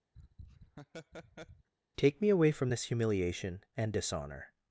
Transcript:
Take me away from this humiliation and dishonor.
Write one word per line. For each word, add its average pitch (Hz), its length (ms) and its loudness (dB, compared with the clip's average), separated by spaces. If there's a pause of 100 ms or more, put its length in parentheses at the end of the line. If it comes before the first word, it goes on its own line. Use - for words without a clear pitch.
(2000)
Take - 240 4
me 208 100 4
away 165 220 6
from 127 200 -2
this 120 140 -2
humiliation 98 800 0 (120)
and 110 160 -2
dishonor. 73 640 -6 (160)